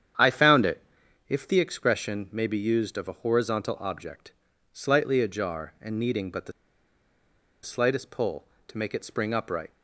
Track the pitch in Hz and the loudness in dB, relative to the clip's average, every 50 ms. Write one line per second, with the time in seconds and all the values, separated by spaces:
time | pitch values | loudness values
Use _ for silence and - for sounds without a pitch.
0 | _ _ _ - 123 131 - - 151 151 151 135 101 87 76 - _ _ _ _ | _ _ _ 2 2 2 4 6 6 8 8 8 6 2 0 -4 _ _ _ _
1 | _ _ _ _ _ _ 135 139 - - 196 185 165 - - - - 127 110 - | _ _ _ _ _ _ -4 -4 -2 0 2 2 2 0 -6 -2 0 0 0 0
2 | - - 104 104 101 87 101 113 113 107 107 104 101 113 113 117 110 98 - 104 | -2 -6 -6 -6 -6 -6 -4 -4 -2 -2 -2 -2 0 2 2 0 0 -2 -6 -8
3 | 85 95 92 - - 117 113 120 117 107 113 107 101 - 113 - 98 98 90 - | -8 -8 -12 -6 -2 2 2 2 2 2 -2 -2 -2 -4 -6 -4 -6 -6 -6 -6
4 | - 80 73 _ _ - _ _ _ _ _ _ _ _ _ - - 139 139 147 | -10 -14 -14 _ _ -20 _ _ _ _ _ _ _ _ _ -8 0 2 2 2
5 | 143 - 135 127 117 101 92 104 101 87 82 80 78 - _ _ - 110 110 110 | 4 2 2 2 2 0 -2 -4 -4 -4 -4 -8 -10 -12 _ _ -10 -6 -4 -2
6 | 117 123 117 107 95 92 85 92 - - - _ _ _ _ _ _ _ _ _ | -2 -2 -2 -2 -4 -4 -6 -8 -8 -8 -16 _ _ _ _ _ _ _ _ _
7 | _ _ _ _ _ _ _ _ _ _ _ _ - - - - 120 127 131 131 | _ _ _ _ _ _ _ _ _ _ _ _ -16 -10 -2 2 2 2 2 0
8 | - _ - - 120 98 78 71 _ _ _ _ _ - - 110 110 101 - 110 | -6 _ -4 -2 -2 -2 -2 -6 _ _ _ _ _ -12 -6 -6 -6 -4 -4 -8
9 | - - _ 120 107 107 117 113 - - 90 80 80 - _ _ | -8 -6 _ -2 -2 0 0 -2 -2 -2 -6 -6 -6 -10 _ _